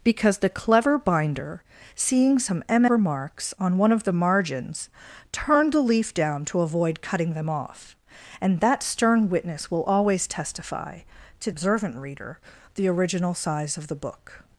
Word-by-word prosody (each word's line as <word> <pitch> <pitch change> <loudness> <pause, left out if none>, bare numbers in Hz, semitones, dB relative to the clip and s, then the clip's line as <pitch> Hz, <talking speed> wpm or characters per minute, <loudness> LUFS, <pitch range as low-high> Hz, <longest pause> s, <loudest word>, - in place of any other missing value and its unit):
because 215 -3 +3
the 195 - +2
clever 230 +9 +3
binder, 155 - -2 0.3
seeing 260 0 +4
some 195 -9 -2
M. 230 +2 +5
Remarks 155 - -1
on 185 -1 0
one 215 +3 +5
of 220 -2 0
the 195 - 0
margins, 175 -5 -1 0.4
turned 300 0 +3
the 305 - +4
leaf 230 -4 +1
down 150 -3 -1
to 180 - -1
avoid 165 -1 -1
cutting 170 -3 -2
them 155 0 -5
off, 150 -4 -8 0.5
and 185 -2 +1
that 240 +6 +3
stern 230 -3 +3
witness 170 -3 -4
will 165 -2 -1
always 195 -2 +2
testify, - - -8 0.4
to 220 - -4
observant 200 - -2
reader, 140 +1 -13 0.4
the 195 -1 0
original 180 0 0
size 150 -3 -3
of 155 -3 -11
the 160 - -6
book. 145 - -13
185 Hz, 155 wpm, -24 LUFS, 160-225 Hz, 0.5 s, M